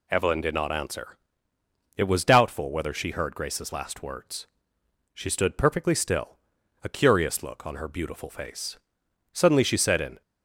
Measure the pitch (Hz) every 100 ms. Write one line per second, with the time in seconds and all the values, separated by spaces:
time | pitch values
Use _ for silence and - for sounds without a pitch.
0 | _ 92 90 78 80 78 76 78 69 -
1 | - - _ _ _ _ _ _ _ -
2 | 98 92 - 127 113 - 71 76 76 -
3 | 82 78 76 69 73 - - 73 67 -
4 | 69 65 _ - - _ _ _ _ _
5 | _ - 98 - 92 - 151 175 175 160
6 | - 82 - _ _ _ _ _ - -
7 | 143 98 78 - 67 60 - 71 78 80
8 | 76 - 73 - 67 - - - _ _
9 | _ _ _ - 175 143 120 110 - 85
10 | 69 - _ _